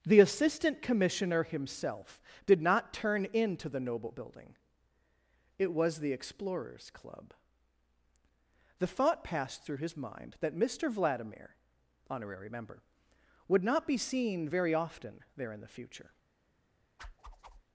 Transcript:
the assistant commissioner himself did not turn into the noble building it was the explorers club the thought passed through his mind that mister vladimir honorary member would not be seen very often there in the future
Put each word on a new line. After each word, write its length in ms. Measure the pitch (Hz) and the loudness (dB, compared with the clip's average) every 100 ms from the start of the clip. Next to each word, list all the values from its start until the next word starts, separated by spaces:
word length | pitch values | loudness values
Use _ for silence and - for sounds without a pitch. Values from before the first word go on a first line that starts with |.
the 160 | 160 208 | 10 10
assistant 640 | 196 - 302 - 320 269 | 10 6 2 4 0 0
commissioner 600 | - 233 180 - 185 165 | 0 2 2 2 0 0
himself 800 | 160 156 135 - 143 104 - - - - - | 0 -4 -6 -4 -4 -6 -14 -20 -20 -10 6
did 120 | 185 | 6
not 340 | 165 202 - | 8 2 0
turn 320 | - 220 208 | -4 -2 0
into 440 | 190 226 226 208 151 | 0 0 0 -2 -4
the 100 | 135 | -4
noble 320 | 123 117 107 | -2 -4 -6
building 440 | - 113 - - - _ _ _ _ _ _ _ _ _ - | -10 -14 -14 -20 -20 _ _ _ _ _ _ _ _ _ -2
it 140 | 190 | 0
was 260 | 160 165 156 | 2 0 0
the 120 | 147 | -2
explorers 760 | 131 - - 196 180 120 - - | -2 -6 -8 -6 -6 -6 -12 -20
club 460 | - - - - - _ _ _ _ _ _ _ _ _ _ _ _ _ _ | -18 -16 -16 -18 -20 _ _ _ _ _ _ _ _ _ _ _ _ _ _
the 80 | 180 | -4
thought 360 | - 285 - | 2 2 2
passed 400 | - 160 131 - | -4 -4 -4 -8
through 140 | - 139 | -8 -6
his 180 | 160 | -6
mind 420 | 156 117 - 60 - | -6 -10 -10 -16 -4
that 160 | 156 | -4
mister 340 | 165 240 - 311 | 0 0 0 -4
vladimir 680 | 214 165 123 110 - - _ _ _ _ _ _ | 2 2 0 -6 -12 -20 _ _ _ _ _ _
honorary 400 | 131 104 95 104 | -8 -8 -10 -10
member 320 | 120 107 - _ _ _ _ _ _ - | -10 -10 -14 _ _ _ _ _ _ 2
would 160 | 190 | 2
not 220 | 196 285 | 4 0
be 120 | - 262 | 0 -2
seen 520 | - 262 233 180 151 | 0 -2 0 -2 -2
very 260 | 180 175 | 0 2
often 480 | 156 165 - 110 104 - - | 2 -2 -8 -14 -14 -20 -10
there 160 | 120 | -10
in 80 | 107 | -10
the 80 | 107 | -14
future 440 | - 117 - - _ _ _ _ _ _ _ _ _ - - - - - - _ | -14 -14 -16 -20 _ _ _ _ _ _ _ _ _ -18 -16 -20 -20 -20 -20 _